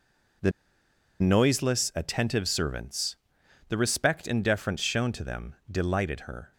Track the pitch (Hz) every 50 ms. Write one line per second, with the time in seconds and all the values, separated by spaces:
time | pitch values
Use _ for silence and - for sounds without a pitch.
0 | _ _ _ _ _ _ _ _ - 95 - _ _ _ _ _ _ _ _ _
1 | _ _ _ _ 95 92 98 104 123 143 131 - 131 127 123 120 - - _ -
2 | 80 - - - 117 113 131 113 92 87 - - 85 71 64 58 57 65 - -
3 | - - - _ _ _ _ _ _ _ _ _ _ _ 113 107 120 113 - -
4 | - 147 160 - - - 120 117 98 110 107 98 - 107 92 - - - - 117
5 | 120 123 113 - - 64 60 60 58 64 - _ _ - 90 92 87 90 92 98
6 | 101 82 71 - - - 62 60 - _ _